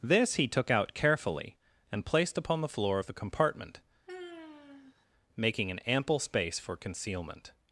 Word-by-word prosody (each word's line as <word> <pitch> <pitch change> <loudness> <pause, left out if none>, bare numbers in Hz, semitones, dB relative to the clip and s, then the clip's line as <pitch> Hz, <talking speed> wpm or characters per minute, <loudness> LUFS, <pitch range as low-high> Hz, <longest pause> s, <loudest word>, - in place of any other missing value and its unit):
This 225 +8 +5
he 150 -6 +3
took 130 +1 0
out 105 -5 +3
carefully 150 0 +1 0.3
and 105 0 -5
placed 165 +2 +2
upon 165 -2 0
the 155 - -2
floor 100 -5 0
of 95 - -2
the - - -10
compartment, 150 +10 -2 1.5
making 110 -3 +1
an 90 - -7
ample 135 +5 +1
space 85 -7 -1
for - - -8
concealment. 90 -7 -8
130 Hz, 150 wpm, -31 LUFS, 100-155 Hz, 1.5 s, This